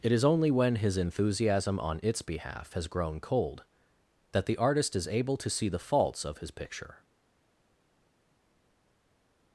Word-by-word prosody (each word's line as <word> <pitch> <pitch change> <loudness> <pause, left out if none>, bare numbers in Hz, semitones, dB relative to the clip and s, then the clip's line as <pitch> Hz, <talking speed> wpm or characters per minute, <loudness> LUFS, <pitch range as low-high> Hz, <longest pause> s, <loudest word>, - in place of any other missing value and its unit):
It 115 - +1
is 120 +3 +5
only 160 +1 +5
when 125 -3 +4
his 105 -3 0
enthusiasm 100 +1 +1
on 80 0 -4
its 115 +2 0
behalf 80 -2 -9
has 85 -2 -4
grown 80 -3 -4
cold, - - -2 0.7
that 95 0 0
the 110 - 0
artist 145 -3 +2
is 90 -3 -1
able 125 +6 0
to 120 - -5
see 105 +1 0
the 90 -2 -4
faults - - +1
of - - -8
his - - -10
picture. - - -12
105 Hz, 150 wpm, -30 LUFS, 90-120 Hz, 0.7 s, is